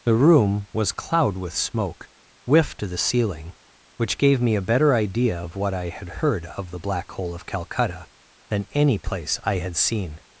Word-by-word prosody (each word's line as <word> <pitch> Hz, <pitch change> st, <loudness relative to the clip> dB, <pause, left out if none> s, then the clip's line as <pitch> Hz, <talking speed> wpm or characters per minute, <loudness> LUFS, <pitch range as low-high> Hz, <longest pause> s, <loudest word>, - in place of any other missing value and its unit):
The 115 Hz, -2 st, +4 dB
room 110 Hz, -8 st, +5 dB
was 110 Hz, -2 st, +1 dB
cloud 155 Hz, -, 0 dB
with 90 Hz, -3 st, -7 dB
smoke, -, -, -2 dB, 0.4 s
whiffed 155 Hz, +4 st, +3 dB
to 105 Hz, -, -4 dB
the 90 Hz, -1 st, -7 dB
ceiling, 95 Hz, -9 st, 0 dB, 0.4 s
which 115 Hz, -, -1 dB
gave 140 Hz, -3 st, +4 dB
me 115 Hz, -3 st, +3 dB
a 100 Hz, -, 0 dB
better 125 Hz, +8 st, +4 dB
idea 110 Hz, -2 st, 0 dB
of 85 Hz, -1 st, -10 dB
what 100 Hz, -1 st, -2 dB
I 90 Hz, -1 st, -4 dB
had 90 Hz, +1 st, -10 dB
heard 95 Hz, -, -1 dB
of 90 Hz, 0 st, -9 dB
the 90 Hz, -, -8 dB
'Black 90 Hz, -1 st, -4 dB
Hole 90 Hz, -2 st, -6 dB
of 85 Hz, 0 st, -13 dB
Calcutta' 90 Hz, -1 st, -3 dB, 0.4 s
than 100 Hz, -2 st, -2 dB
any 145 Hz, -5 st, +3 dB
place 90 Hz, -4 st, -3 dB
I -, -, 0 dB
had 90 Hz, 0 st, -5 dB
seen. 85 Hz, -4 st, +1 dB
100 Hz, 190 wpm, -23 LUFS, 90-120 Hz, 0.4 s, room